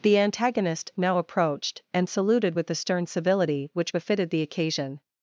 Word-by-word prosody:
The 210 -1 +6
antagonist 205 -4 +1
now 185 -1 +2
approached, 165 -4 -1
and 180 0 +1
saluted 200 -3 +2
with 170 -1 -1
the 170 - -3
stern 175 +2 -1
civility 170 -6 0
which 170 0 -2
befitted 180 +1 -1
the 160 -2 +1
occasion. 150 -3 -3
175 Hz, 160 wpm, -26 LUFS, 160-195 Hz, -, The